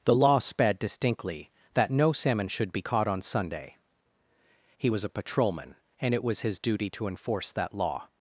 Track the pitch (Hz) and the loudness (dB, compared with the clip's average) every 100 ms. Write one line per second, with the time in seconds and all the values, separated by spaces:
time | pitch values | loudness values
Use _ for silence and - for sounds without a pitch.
0 | - 123 139 139 - - 113 95 104 - | 4 6 6 6 2 2 2 2 -4 -2
1 | 127 110 95 78 - _ _ - 107 135 | -2 0 -6 -8 -12 _ _ 0 2 4
2 | 156 147 143 110 98 - 104 98 - 113 | 2 2 0 0 -2 -2 -2 -4 -2 0
3 | 104 95 - 117 90 80 67 _ _ _ | 0 -2 -2 -2 -2 -6 -12 _ _ _
4 | _ _ _ _ _ _ _ _ 127 107 | _ _ _ _ _ _ _ _ 0 0
5 | 98 - - - 110 82 64 - _ _ | -2 -6 -2 2 2 0 -10 -20 _ _
6 | 127 120 120 104 113 95 117 107 101 - | -2 0 0 -2 -2 -2 -2 0 -2 -4
7 | 107 92 - 104 - - 90 101 85 67 | -6 -6 -4 -4 -4 -4 -6 -2 -4 -4
8 | - _ | -12 _